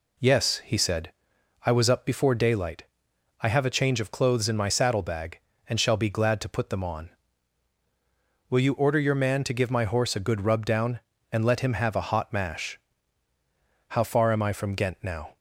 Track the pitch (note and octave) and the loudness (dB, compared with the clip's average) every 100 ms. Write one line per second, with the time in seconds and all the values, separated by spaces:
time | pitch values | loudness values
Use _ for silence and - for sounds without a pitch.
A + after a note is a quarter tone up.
0 | _ _ A#2+ A#2 - - - G#2+ - E2+ | _ _ 4 4 2 -4 -4 -2 0 -2
1 | E2+ _ _ _ _ _ - A#2+ A#2 B2+ | -6 _ _ _ _ _ 0 4 4 2
2 | - B2 C#3 A#2 A#2 A2 E2+ D#2+ - _ | 0 0 0 2 2 0 -2 -8 -20 _
3 | _ _ _ _ A2+ C3 C3 - C3+ A#2 | _ _ _ _ 0 2 0 0 0 0
4 | G#2+ - C3 B2 G#2+ A2 G2+ - B2+ A2+ | -4 0 2 2 0 -2 -2 0 2 0
5 | F2+ E2 D#2+ - _ _ - A2+ - G#2+ | -2 -6 -8 -14 _ _ -6 -2 0 2
6 | A2 G#2 A2 A2 G2 - - G2 F2+ D#2 | 0 0 0 0 -4 -6 -4 -6 -6 -8
7 | E2+ _ _ _ _ _ _ _ _ _ | -14 _ _ _ _ _ _ _ _ _
8 | _ _ _ _ _ B2+ C3+ C3+ C#3+ D3+ | _ _ _ _ _ 2 2 2 2 2
9 | C#3+ C#3 C3 C3+ C3 A#2+ A#2+ B2 G#2+ A#2+ | 2 2 0 0 -2 -2 0 0 0 0
10 | A#2+ G#2+ G2+ G#2+ G2+ A2 A2 A2 A#2 A#2+ | 0 -2 -2 0 0 0 0 0 -2 -6
11 | _ _ _ A#2 A2+ B2 C3 G#2 A2+ G2 | _ _ _ 0 2 2 0 0 0 -2
12 | F2+ A2 - G2+ F2+ D2+ - - _ _ | -2 -2 -2 -4 -4 -6 -10 -12 _ _
13 | _ _ _ _ _ _ _ _ _ A#2+ | _ _ _ _ _ _ _ _ _ -2
14 | A2+ A#2+ A2+ A2 G#2 G2+ G2+ G2 G2 F2 | 2 2 4 2 0 -2 -4 -2 -4 -4
15 | F#2+ E2 E2 _ | -8 -8 -12 _